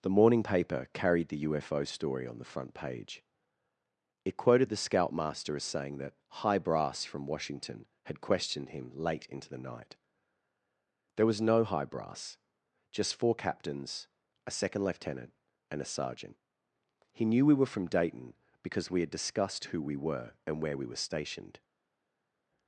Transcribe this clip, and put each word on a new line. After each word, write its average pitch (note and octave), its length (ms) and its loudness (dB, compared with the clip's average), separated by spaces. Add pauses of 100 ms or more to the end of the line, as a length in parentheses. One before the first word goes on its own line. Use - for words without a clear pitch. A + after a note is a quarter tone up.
The F#2 60 2
morning A2 320 8
paper F2 520 0
carried F2 360 4
the D#2 80 -4
U D2+ 180 0
F C#2+ 160 -4
O D2 120 0
story C2+ 440 -4
on A#1 120 -10
the A#1+ 120 -14
front - 220 -8
page. B1+ 480 -10 (1040)
It F#2+ 100 -2
quoted B2 340 6
the G#2+ 80 -2
scoutmaster D#2 800 0
as C#2+ 80 -6
saying C#2+ 360 -6
that C#2 160 -10 (260)
"high G#2 160 4
brass" D#2+ 480 0
from C#2+ 220 -8
Washington C#2+ 580 -8 (180)
had - 180 -10
questioned D2 480 0
him B1+ 260 -12
late D#2+ 300 -2
into C2 240 -14
the B1+ 80 -10
night. B1 400 -14 (1200)
There G#2+ 80 6
was A2 160 2
no A2+ 240 4
"high F2 180 -2
brass," - 540 -10 (560)
just - 200 -2
four A#2 220 2
captains, - 720 -6 (400)
a - 40 -8
second G2+ 340 -2
lieutenant, C2+ 480 -6 (360)
and D2 120 -6
a - 120 -8
sergeant. B1 440 -6 (720)
He - 140 -2
knew A#2+ 200 6
we D3 140 8
were C3+ 140 4
from F2+ 160 -2
Dayton C2 460 0 (280)
because F#2 260 -4
we F2+ 120 2
had D#2+ 100 0
discussed - 540 -2
who E2+ 160 -4
we D2 160 -4
were C2+ 380 -4 (120)
and D#2 140 -2
where D2+ 160 -2
we C2+ 100 -6
were - 220 -8
stationed. D2 500 -8 (1080)